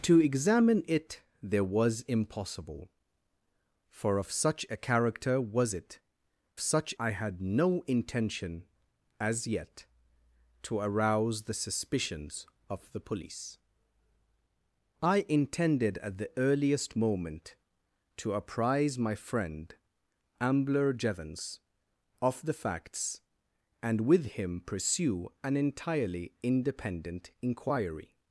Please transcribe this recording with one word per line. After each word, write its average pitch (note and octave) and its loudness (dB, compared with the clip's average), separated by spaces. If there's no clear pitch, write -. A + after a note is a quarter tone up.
To E3+ 10
examine G3 4
it D#3+ -2
there G2+ 2
was A2+ 2
impossible, F#2+ -4
for G2+ 0
of G2 -2
such - 0
a A2 -6
character A#2+ 0
was A2+ 0
it - -12
such - 0
I A2+ 0
had G2 -4
no D#3 2
intention, A2 -2
as A2+ -2
yet, F2+ -6
to A2 -2
arouse G#2+ 2
the A2+ -6
suspicions - -4
of G2 -8
the A2 -6
police. - -8
I F#3+ 4
intended C#3+ 2
at G2 -8
the G#2+ -4
earliest C#3 2
moment F#2 -2
to G#2+ -4
apprise B2+ 0
my A2 0
friend, D#2+ -4
Ambler C#3 2
Jevons, F#2 -4
of B2+ 2
the D#3 -2
facts - -8
and A2+ 2
with D3 4
him F2+ -6
pursue G2 -2
an C#3 -2
entirely C3+ -2
independent G#2 -2
inquiry. A#2 -4